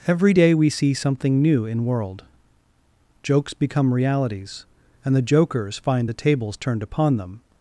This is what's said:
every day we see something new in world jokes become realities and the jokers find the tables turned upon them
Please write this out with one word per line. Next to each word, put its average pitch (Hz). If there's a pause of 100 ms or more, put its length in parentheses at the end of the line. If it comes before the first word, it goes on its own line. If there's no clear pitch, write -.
every 180
day 170
we 156
see 139
something 135
new 147
in 113
world 107 (1000)
jokes 143
become 135
realities 123 (400)
and 135
the 135
jokers 123
find 123
the 117
tables 117
turned 113
upon 147
them 95 (200)